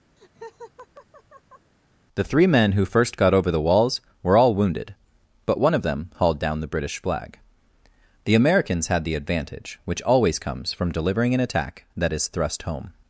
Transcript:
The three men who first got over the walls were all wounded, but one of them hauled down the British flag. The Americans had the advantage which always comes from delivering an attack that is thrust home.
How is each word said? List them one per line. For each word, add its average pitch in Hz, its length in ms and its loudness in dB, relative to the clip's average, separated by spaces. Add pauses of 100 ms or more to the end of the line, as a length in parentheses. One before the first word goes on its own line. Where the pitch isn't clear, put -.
(2250)
The 98 80 -4
three 165 220 4
men 113 260 4
who 98 120 2
first - 320 0
got 92 160 4
over 92 180 2
the 80 100 0
walls 98 400 2 (220)
were 92 140 4
all 120 160 6
wounded, 92 420 -2 (520)
but - 140 0
one 160 140 2
of 120 80 0
them 76 340 -4
hauled 82 240 0
down 78 200 -2
the 76 60 -6
British 73 340 -6
flag. - 380 -6 (880)
The 107 100 2
Americans 120 540 2
had 85 160 0
the 80 100 -2
advantage 73 720 -6
which - 180 -6
always 113 360 2
comes - 340 -8
from 87 200 -4
delivering 98 420 0
an 127 60 0
attack 85 460 -4 (100)
that 85 160 -2
is 78 140 -4
thrust - 360 -4
home. 82 300 -8 (160)